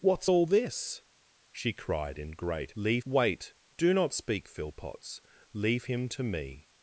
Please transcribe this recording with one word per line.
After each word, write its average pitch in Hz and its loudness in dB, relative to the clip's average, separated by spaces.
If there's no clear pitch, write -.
"What's 185 4
all 175 6
this?" - 0
she - -2
cried 73 -4
in 76 -8
great 80 -4
leave. 110 0
"Wait, 127 0
do 175 4
not 180 2
speak, - -4
Philpotts, - -10
leave 110 2
him 123 -2
to - -6
me... 73 -6